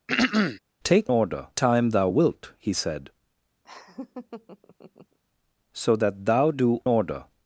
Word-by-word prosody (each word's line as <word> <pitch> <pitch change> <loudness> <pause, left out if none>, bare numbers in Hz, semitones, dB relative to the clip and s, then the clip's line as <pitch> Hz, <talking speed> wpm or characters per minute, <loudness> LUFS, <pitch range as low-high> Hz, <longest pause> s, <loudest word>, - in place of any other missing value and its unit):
"Take 185 - +3
order 115 -4 -1
time 120 -3 +2
thou 95 -4 +2
wilt," 90 - 0
he - - -4
said, 75 -4 -5 2.6
"so 115 -2 +1
that 100 -3 -3
thou 135 +7 +3
do 125 -5 0
order." 115 -6 -1
115 Hz, 95 wpm, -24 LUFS, 100-125 Hz, 2.6 s, Take